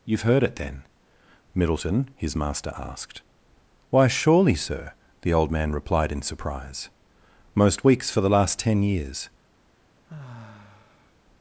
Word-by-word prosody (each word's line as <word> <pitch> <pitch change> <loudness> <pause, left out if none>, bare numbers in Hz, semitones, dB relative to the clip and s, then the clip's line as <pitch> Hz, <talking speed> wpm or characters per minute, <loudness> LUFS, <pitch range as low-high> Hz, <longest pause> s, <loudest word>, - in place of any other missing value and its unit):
"You've 110 -1 -3
heard 120 +4 +4
it - - -1
then, 70 0 -11 0.7
Middleton?" 90 - -1
his - - -5
master 75 -2 -4
asked. - - -12 0.7
"Why, 130 0 +7
surely, 160 - +5
sir," 75 - -7 0.3
the 85 - -1
old 80 -1 +2
man 80 -1 -2
replied 80 0 -1
in 70 -2 -7
surprise. 65 -1 -8 0.6
"Most 100 -1 +3
weeks 130 -1 +5
for 110 - 0
the 100 +1 +3
last 100 -4 +3
ten 110 -4 +1
years." 80 -9 -3
90 Hz, 125 wpm, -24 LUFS, 75-115 Hz, 0.7 s, Why